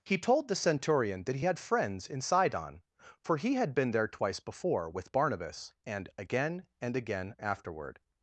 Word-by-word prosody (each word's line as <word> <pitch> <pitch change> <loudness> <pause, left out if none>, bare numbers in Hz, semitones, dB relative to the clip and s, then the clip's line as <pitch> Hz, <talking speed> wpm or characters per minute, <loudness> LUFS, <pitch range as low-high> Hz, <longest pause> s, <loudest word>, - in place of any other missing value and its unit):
He 195 - +2
told 270 +9 +4
the 195 - 0
centurion 140 - +2
that 130 - -1
he 135 - -2
had 180 -3 +2
friends 100 - 0
in 135 -2 -6
Sidon. 85 - +2 0.4
For 170 - +2
he 255 - +1
had 240 - +1
been 130 -4 +3
there 110 -1 +3
twice - - -2
before - - -2
with - - -9
Barnabas, - - 0
and 100 -4 -5
again 150 - -1
and 120 +1 -3
again 105 -4 -3
afterward. 100 -2 -6
130 Hz, 175 wpm, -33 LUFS, -, 0.4 s, told